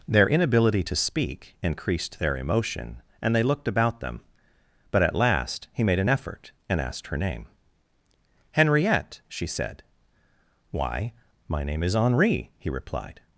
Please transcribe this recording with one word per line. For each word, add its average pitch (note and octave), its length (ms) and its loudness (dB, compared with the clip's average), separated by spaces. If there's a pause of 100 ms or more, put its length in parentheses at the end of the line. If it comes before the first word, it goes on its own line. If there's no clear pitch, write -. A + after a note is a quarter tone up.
Their G#2 220 6
inability A2+ 560 4
to - 120 -4
speak, - 680 -6
increased - 580 -2
their D2 160 0
emotion, C2 640 -4 (200)
and A2+ 120 0
they A2+ 100 2
looked C#3+ 240 -2
about A2+ 320 0
them, A#1+ 220 -8 (680)
but G2 100 4
at E2 120 2
last F#2 580 0
he A#2+ 120 -2
made F#2 160 2
an G2 100 2
effort - 440 -4 (160)
and E2+ 120 0
asked - 280 -8
her D2 80 -4
name. D2 300 -4 (1040)
"Henriette," D#3 760 2
she - 180 -6
said. - 360 -6 (880)
"Why! C2+ 420 -4 (340)
My D2 160 -2
name D2+ 200 -2
is F#2 120 0
Henri," B2 640 2
he - 100 -6
replied. C2 520 -8 (160)